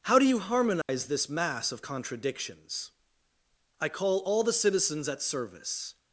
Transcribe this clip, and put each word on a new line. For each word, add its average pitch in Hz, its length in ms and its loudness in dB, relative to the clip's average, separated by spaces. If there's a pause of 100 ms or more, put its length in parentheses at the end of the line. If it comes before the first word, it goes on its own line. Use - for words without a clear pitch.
How 233 140 6
do 269 80 8
you 262 140 6
harmonize 185 680 0
this 139 220 -2
mass 147 420 -2
of 120 120 -10
contradictions? 120 1080 -6 (880)
I 156 80 -2
call 190 300 0
all 202 240 0
the 220 100 2
citizens 156 560 2
at 143 120 -6
service. - 760 -6 (180)